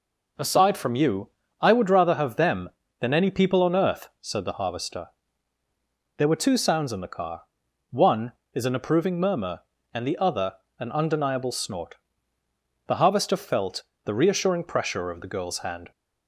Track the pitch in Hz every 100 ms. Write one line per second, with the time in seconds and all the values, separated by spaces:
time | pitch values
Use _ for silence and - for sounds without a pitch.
0 | _ _ _ - 143 190 196 196 135 120
1 | 151 95 101 _ _ _ 170 240 190 190
2 | 175 143 143 110 165 98 90 _ _ _
3 | 120 151 196 190 185 185 180 180 147 -
4 | - _ - 110 95 85 92 87 - 98
5 | 82 _ _ _ _ _ _ _ _ _
6 | _ - 147 160 269 262 - 160 143 101
7 | 90 - 82 82 _ _ _ _ _ 120
8 | 180 113 120 _ _ 131 123 127 - 160
9 | 185 175 185 175 95 87 _ _ _ 117
10 | 123 180 185 117 95 - _ _ 117 147
11 | 160 156 139 131 127 - - 92 - -
12 | _ _ _ _ _ _ _ _ - 110
13 | 170 202 - 185 - 120 95 - _ _
14 | - 104 185 - 190 175 165 123 - 98
15 | 90 85 92 98 87 - 92 87 87 _
16 | _ _